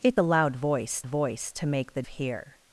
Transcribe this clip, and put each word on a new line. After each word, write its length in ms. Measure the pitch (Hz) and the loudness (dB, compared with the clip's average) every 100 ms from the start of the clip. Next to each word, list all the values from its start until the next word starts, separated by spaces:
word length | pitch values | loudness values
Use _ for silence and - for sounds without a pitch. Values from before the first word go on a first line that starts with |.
It 140 | 254 233 | 4 4
a 60 | |
loud 320 | 170 165 151 | 4 4 4
voice 480 | 127 147 139 110 - | 2 0 0 -2 -8
voice 480 | 123 147 139 110 - | -4 -2 -2 -2 -10
to 140 | - 151 | -4 -2
make 280 | 139 131 | -2 -2
the 80 | - 127 | -6 -8
hear. 500 | - 131 113 - - _ | -6 -6 -6 -10 -20 _